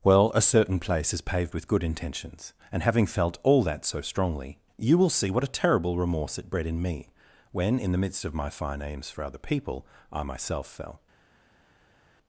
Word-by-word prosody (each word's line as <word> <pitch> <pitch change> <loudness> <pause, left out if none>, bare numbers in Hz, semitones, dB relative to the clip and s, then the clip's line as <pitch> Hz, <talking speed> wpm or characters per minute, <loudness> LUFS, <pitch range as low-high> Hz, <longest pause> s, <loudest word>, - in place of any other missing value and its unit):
"Well, 100 +3 +7
a 110 - +4
certain 105 -4 +6
place 85 -3 0
is - - -3
paved 90 -2 -3
with - - -6
good - - +2
intentions, 80 -1 -7 0.2
and - - -3
having 115 -2 +4
felt 85 -1 -1
all 135 -1 +7
that 75 -5 -3
so - - -2
strongly, 75 -8 -3 0.2
you 140 +10 +5
will 185 0 +6
see 100 - +2
what 125 +7 +1
a - - 0
terrible 90 -8 +2
remorse 85 -5 -2
it - - -14
bred 80 - -2
in 80 +1 -3
me 85 -7 -5 0.4
when, 105 +9 +1
in 95 -5 -2
the 90 - +1
midst 95 -1 -2
of - - -6
my 75 -2 -4
fine 70 0 -6
aims 75 -1 -8
for 75 - -8
other 70 -2 -9
people, 130 - -4 0.3
I 75 - -4
myself 65 -3 -5
fell." - - -14
90 Hz, 200 wpm, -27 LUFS, 75-105 Hz, 0.4 s, Well